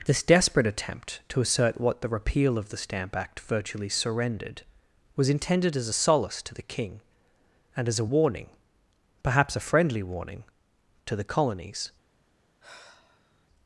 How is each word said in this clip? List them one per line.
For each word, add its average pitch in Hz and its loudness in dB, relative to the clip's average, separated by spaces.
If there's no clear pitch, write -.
This - 2
desperate 160 6
attempt - -6
to - 0
assert 117 2
what 120 0
the 117 -4
repeal 120 0
of 104 -6
the - -10
Stamp 95 -6
Act 95 -6
virtually 104 -4
surrendered 117 -4
was 135 2
intended 175 0
as 123 -2
a 110 -4
solace - 2
to - -14
the - -10
King 104 -8
and 123 -2
as 113 0
a 110 0
warning 117 2
perhaps 139 2
a - -4
friendly 147 4
warning 90 -8
to 113 -4
the 101 -4
colonies. 107 -2